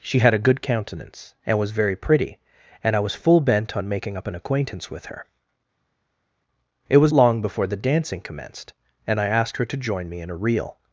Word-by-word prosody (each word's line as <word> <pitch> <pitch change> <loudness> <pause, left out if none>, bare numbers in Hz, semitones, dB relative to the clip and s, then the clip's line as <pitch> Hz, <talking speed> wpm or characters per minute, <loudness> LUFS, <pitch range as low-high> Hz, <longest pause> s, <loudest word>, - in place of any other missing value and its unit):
She 130 - -1
had 125 -2 +6
a 110 - +2
good 130 +5 +2
countenance, 115 -5 -6
and 110 -1 +1
was 105 +1 -4
very 105 -3 +1
pretty, 150 +8 0 0.4
and 110 -1 +2
I - - +2
was 105 0 -4
full 170 +1 +6
bent 115 -7 0
on 100 -1 -4
making 100 0 -5
up 95 - -10
an - - -6
acquaintance 135 -1 -4
with - - -12
her. - - -13 1.6
It 135 - +5
was 150 +1 +7
long 120 -6 +5
before 105 -2 -2
the 100 +2 -5
dancing 150 - -1
commenced, - - -13 0.3
and 110 -1 -1
I 105 - 0
asked 115 +2 0
her 125 - -2
to 135 - -6
join 105 -9 -5
me 85 +1 -10
in 85 +1 -10
a 85 - -8
reel. 110 +4 -2
110 Hz, 210 wpm, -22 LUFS, 100-130 Hz, 1.6 s, was